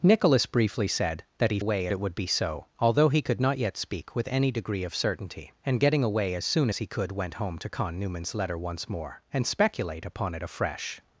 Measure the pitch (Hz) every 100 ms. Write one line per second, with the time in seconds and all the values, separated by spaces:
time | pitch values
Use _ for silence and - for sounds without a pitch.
0 | 175 214 175 131 - 123 107 - 98 -
1 | 87 82 - _ 113 101 104 101 90 95
2 | 98 85 90 - 87 76 - - 117 117
3 | 151 147 131 110 127 139 110 - - 90
4 | - 120 - 135 135 120 107 98 90 -
5 | 110 90 95 - - _ - 123 143 151
6 | 120 104 98 90 - 165 127 - 107 -
7 | 92 98 90 - 101 85 - - 92 87
8 | 98 87 85 107 92 85 87 85 - 92
9 | 78 - _ 135 123 - 208 - 87 80
10 | 90 - 98 82 87 - 90 69 - -
11 | _ _